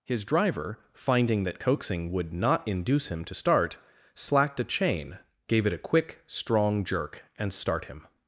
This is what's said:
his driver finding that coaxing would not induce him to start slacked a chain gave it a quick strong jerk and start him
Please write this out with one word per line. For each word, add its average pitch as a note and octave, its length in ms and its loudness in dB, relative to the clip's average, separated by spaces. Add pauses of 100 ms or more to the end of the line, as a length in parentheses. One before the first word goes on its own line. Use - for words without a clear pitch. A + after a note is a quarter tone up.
his A2+ 200 -4
driver A2+ 560 0 (140)
finding A#2 500 2
that F2+ 160 -4
coaxing F2 520 0
would E2+ 220 -2
not A#2 340 0
induce G#2 400 0
him E2 180 -6
to - 100 -10
start A2+ 440 0 (360)
slacked - 460 0
a B2+ 40 -2
chain F#2 560 -2 (280)
gave A2 180 2
it G2 80 2
a E2+ 40 -4
quick - 500 -2
strong G#2 560 2
jerk E2+ 420 -4 (120)
and G2+ 160 -2
start - 320 -2
him - 220 -16 (200)